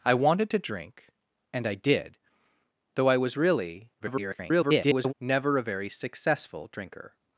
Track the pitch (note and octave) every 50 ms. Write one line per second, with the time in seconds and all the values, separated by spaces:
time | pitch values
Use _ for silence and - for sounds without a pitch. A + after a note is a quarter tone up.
0 | _ B2 B2 B2 C3+ D3 E3 F#3+ A3 G#3+ - G3+ - - A2 F2 E2 E2+ _ -
1 | _ _ _ _ _ _ _ _ _ _ - B2+ A2+ A2 G2+ G2 - C#3 C#3 F#2+
2 | - - - _ _ _ _ _ _ _ _ _ _ _ _ _ _ _ _ -
3 | C3 C3 C3 B2+ B2+ B2 - C#3 D#3 F#3 F3 A#2+ F#2 E2+ E2+ F#2+ A2 _ _ _
4 | - G#2+ B2 C3+ G2+ F#2+ G2 - F#2 - D#3+ F3 D#3+ C#3+ D3+ B2+ - C#3+ C3 C3
5 | B2+ C3+ C#3 _ B2 B2+ C3+ C3+ C3 C#3+ C#3+ C3+ A#2 A2 G2 F#2+ G2+ G2+ - -
6 | - B2 - - - E3 D3 - - - - D#2+ D#2 - - A2 F#2+ F2 - -
7 | - - _ _ _ _ _